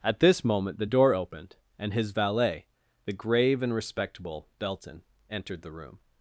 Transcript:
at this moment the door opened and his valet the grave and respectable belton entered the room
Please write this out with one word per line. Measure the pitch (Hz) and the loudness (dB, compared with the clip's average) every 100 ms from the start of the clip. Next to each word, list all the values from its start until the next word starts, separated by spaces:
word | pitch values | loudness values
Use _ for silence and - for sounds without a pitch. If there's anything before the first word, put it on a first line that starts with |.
at | 107 107 | -2 4
this | 175 180 | 6 6
moment | 120 104 95 82 | 2 0 0 -4
the | |
door | 107 127 135 | 0 4 6
opened | 92 87 80 82 - _ - | 4 -2 -10 -16 -20 _ -10
and | 104 | -4
his | 110 107 | -2 -2
valet | 101 101 107 117 78 _ _ _ _ | 0 0 2 0 -2 _ _ _ _
the | - | -10
grave | 101 110 120 127 135 | -8 0 2 4 2
and | 123 | 0
respectable | 113 - - 98 - 85 76 - _ | -2 -4 -6 -6 -6 -10 -10 -14 _
belton | 101 95 - 85 _ _ _ | -6 -6 -12 -18 _ _ _
entered | 107 - 90 | -10 -8 -10
the | 82 | -10
room | 80 69 - _ _ | -14 -16 -18 _ _